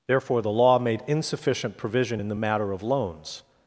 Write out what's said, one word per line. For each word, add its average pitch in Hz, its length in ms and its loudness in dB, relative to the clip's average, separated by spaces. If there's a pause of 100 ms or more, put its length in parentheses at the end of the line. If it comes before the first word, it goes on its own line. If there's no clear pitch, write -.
Therefore 127 340 2
the 107 80 -2
Law 123 300 6
made 113 280 0
insufficient 143 680 -2
provision 113 440 -2
in 101 100 -4
the 107 60 -2
matter 107 380 0
of 95 120 -6
loans. 104 600 -4 (220)